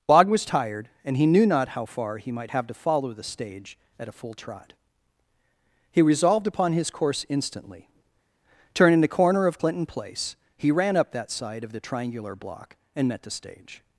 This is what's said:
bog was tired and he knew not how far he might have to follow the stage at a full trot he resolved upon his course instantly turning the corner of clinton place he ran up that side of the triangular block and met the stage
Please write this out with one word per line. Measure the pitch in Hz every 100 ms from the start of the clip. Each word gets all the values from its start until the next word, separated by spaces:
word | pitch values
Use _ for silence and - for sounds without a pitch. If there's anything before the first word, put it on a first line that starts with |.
| -
bog | 156 190
was | 214
tired | - 156 117 104 113 _
and | 143 131
he |
knew | 156 180
not | 220 147 127
how | 127
far | 113 - 110 107
he | 127
might | 120 117
have | 135 117
to |
follow | 117 165 151 131
the | 107
stage | - - 110 95 101 - _ -
at | 113
a |
full | - 120
trot | 110 - 98 - _ _ _ _ _ _ _ _ _ _ _ _
he | -
resolved | 156 147 170 214 202
upon | - 175
his | 165 156
course | - 151 143 -
instantly | 143 - 104 - 90 _ _ _ _ _ _ _ _ _
turning | - 175 165
the | 156
corner | - 175 196 185
of | 160
clinton | 160 175 160
place | 123 98 117 - - _ _
he | 147
ran | 156 196 190
up | 143
that | 120 107
side | - 113 110
of | 110
the | 110
triangular | - 123 123 117 104 98
block | 101 85 - _ _ 151
and | 131
met | 110
the | 107
stage | - 92 90 - - _